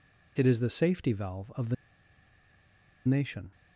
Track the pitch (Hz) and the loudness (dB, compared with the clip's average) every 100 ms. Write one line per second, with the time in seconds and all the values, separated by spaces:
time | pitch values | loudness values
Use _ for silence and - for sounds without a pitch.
0 | _ _ _ - 127 113 120 - 170 180 | _ _ _ 2 4 4 2 2 2 2
1 | 143 101 98 92 104 - 117 - _ _ | -2 -2 -4 -8 -10 -6 -4 -4 _ _
2 | _ _ _ _ _ _ _ _ _ _ | _ _ _ _ _ _ _ _ _ _
3 | 127 139 139 104 92 _ _ | 0 0 -2 -8 -14 _ _